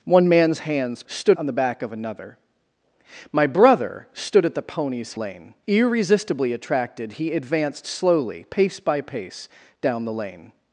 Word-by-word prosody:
One 180 0 +6
man's 165 -2 +5
hands 135 -6 -4
stood 200 -3 +2
on 165 -4 -6
the 135 - -2
back 125 -1 -1
of 115 - -6
another. 110 -2 -10 0.9
My 150 0 +4
brother 265 - +4
stood 200 -3 +3
at 165 - -1
the - - -4
pony's 125 -8 -6
lane. 95 -7 -10
Irresistibly 210 - +2
attracted, 120 -2 -4
he 160 0 -4
advanced 150 -1 -3
slowly, 155 - 0
pace 195 -1 0
by 150 -7 -1
pace, - - -11 0.3
down 115 -2 -1
the 110 - -5
lane. 95 -7 -10
145 Hz, 150 wpm, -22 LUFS, 115-180 Hz, 0.9 s, One